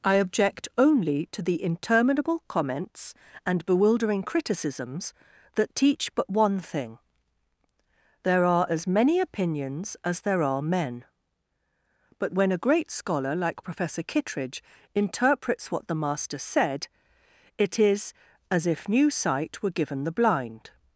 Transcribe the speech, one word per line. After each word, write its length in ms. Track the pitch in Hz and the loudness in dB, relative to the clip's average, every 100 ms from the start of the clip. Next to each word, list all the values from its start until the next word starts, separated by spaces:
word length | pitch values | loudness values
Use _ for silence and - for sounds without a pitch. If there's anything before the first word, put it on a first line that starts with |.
I 120 | 196 | 4
object 520 | 196 185 - 202 - - - | 4 2 2 0 0 -6 4
only 480 | 285 294 160 143 175 | 6 6 2 0 -2
to 160 | - | -4
the 180 | 180 175 | -2 -2
interminable 760 | 185 165 - 233 247 277 294 330 _ | -2 -4 2 4 4 2 0 -4 _
comments 640 | 180 143 135 - - - - - - | -2 -2 -4 -8 -10 -12 -12 -20 -8
and 200 | - 180 | -2 -2
bewildering 580 | 175 180 208 233 220 202 | 2 4 4 4 0 -2
criticisms 880 | 190 339 - 196 156 135 123 143 - _ _ - _ | -2 -4 -2 -4 -4 -6 -8 -8 -10 _ _ -20 _
that 200 | - 214 | -2 -2
teach 380 | - 277 269 - | 2 2 2 -4
but 140 | - - | -4 -2
one 300 | 202 208 196 | 0 2 0
thing: 380 | - 156 117 113 _ _ _ _ _ _ _ _ _ _ _ _ | -4 -6 -6 -12 _ _ _ _ _ _ _ _ _ _ _ _
there 220 | 185 185 | 0 2
are 200 | 180 175 180 | 4 2 2
as 180 | 165 185 | -2 0
many 320 | 190 254 349 | 2 4 2
opinions 800 | 370 - 175 151 135 139 196 - | -2 -2 -2 -2 -4 -8 -10 -6
as 160 | 175 175 | -6 -4
there 220 | 202 185 | -2 0
are 180 | 143 135 | 2 0
men. 440 | 151 185 139 120 - _ _ _ _ _ _ _ _ _ _ _ | 0 0 -2 -6 -14 _ _ _ _ _ _ _ _ _ _ _
But 140 | 196 | -2
when 180 | 180 196 | 2 2
a 120 | 180 | 2
great 280 | 233 330 - | 2 2 0
scholar 440 | - - 156 135 | -6 -2 -2 -2
like 280 | 165 170 - | -2 -2 -4
Professor 400 | - - 170 - | -12 -6 -4 -4
Kittredge 580 | - 311 - - 131 - _ - _ | -4 -4 -4 -6 -6 -8 _ -20 _
interprets 760 | 202 202 - 254 294 - - - | -2 -2 2 2 2 -2 -4 -2
what 160 | 165 - | -6 -4
the 80 | |
master 420 | 156 151 147 - 143 | -2 -2 -2 -6 -8
said, 520 | - 302 170 135 - _ _ _ _ _ _ - | -2 0 0 -2 -10 _ _ _ _ _ _ -2
it 220 | 202 - | -2 4
is 340 | 208 202 - - _ _ _ | 2 2 -4 -10 _ _ _
"as 160 | 180 170 | 0 0
if 200 | 156 - | -2 0
new 220 | 226 294 | 4 4
sight 540 | - 175 139 165 - | 2 -2 -2 -4 -4
were 160 | 196 175 | -4 -2
given 240 | 147 139 | -4 -2
the 100 | 147 | -4
blind." 600 | 165 233 156 120 110 - _ _ | 0 2 2 -4 -14 -20 _ _